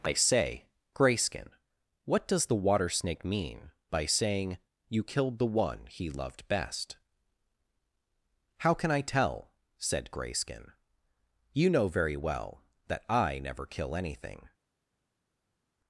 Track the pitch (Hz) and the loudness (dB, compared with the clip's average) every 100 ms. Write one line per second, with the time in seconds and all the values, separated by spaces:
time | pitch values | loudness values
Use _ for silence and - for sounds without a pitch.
0 | 80 71 - 123 67 58 _ _ _ - | -2 2 4 4 2 -4 _ _ _ 4
1 | 135 117 - - - _ _ _ _ _ | 4 4 -2 -4 -14 _ _ _ _ _
2 | - 202 - 185 - 110 95 101 87 - | -2 -2 2 0 2 2 4 4 2 0
3 | 92 80 90 101 76 57 76 _ _ 80 | -2 -4 -2 -2 -4 -10 -18 _ _ -2
4 | 76 - 110 101 95 92 _ _ _ 110 | 0 0 2 0 -2 -6 _ _ _ -2
5 | 101 139 131 117 120 110 87 53 53 - | 0 -2 -2 0 2 2 0 -2 -14 -8
6 | 85 67 67 - - 98 69 - - - | -6 -6 -8 -10 -2 -2 -2 -8 -10 -14
7 | _ _ _ _ _ _ _ _ _ _ | _ _ _ _ _ _ _ _ _ _
8 | _ _ _ _ _ _ 165 165 165 147 | _ _ _ _ _ _ 0 2 2 0
9 | 143 135 104 55 - _ _ _ - 71 | 0 2 2 -2 -12 _ _ _ -2 -2
10 | 57 69 62 60 - 58 - _ _ _ | -4 -8 -6 -4 -6 -10 -18 _ _ _
11 | _ _ _ _ _ 139 185 160 101 82 | _ _ _ _ _ 2 4 4 4 2
12 | 80 71 78 67 50 - _ _ - - | 0 -2 -4 -4 -6 -16 _ _ -8 -8
13 | - 120 85 69 67 64 67 - 69 82 | 0 0 2 -2 -6 -8 -8 -6 -4 -4
14 | 87 69 52 50 - _ _ _ _ _ | -4 -8 -12 -14 -20 _ _ _ _ _
15 | _ _ _ _ _ _ _ _ | _ _ _ _ _ _ _ _